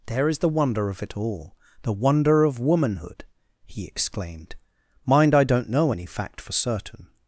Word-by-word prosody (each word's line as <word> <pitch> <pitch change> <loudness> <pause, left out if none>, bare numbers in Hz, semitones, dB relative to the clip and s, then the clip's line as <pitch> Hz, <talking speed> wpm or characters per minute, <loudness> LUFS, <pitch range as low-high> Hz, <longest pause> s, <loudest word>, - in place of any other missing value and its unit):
"There 130 +5 0
is 155 -2 -1
the 170 - +2
wonder 130 -10 0
of 95 - -9
it - - -9
all, 105 -7 -7 0.3
the 110 - -2
wonder 150 +7 +4
of 145 -6 +1
womanhood," 120 - -1 0.4
he - - -11
exclaimed; 85 -4 -6 0.5
"mind, 150 +3 +5
I 145 -1 +7
don't 125 -3 0
know 145 +5 +2
any 90 -8 -4
fact - - -9
for - - -14
certain. - - -3
130 Hz, 175 wpm, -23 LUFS, 105-150 Hz, 0.5 s, I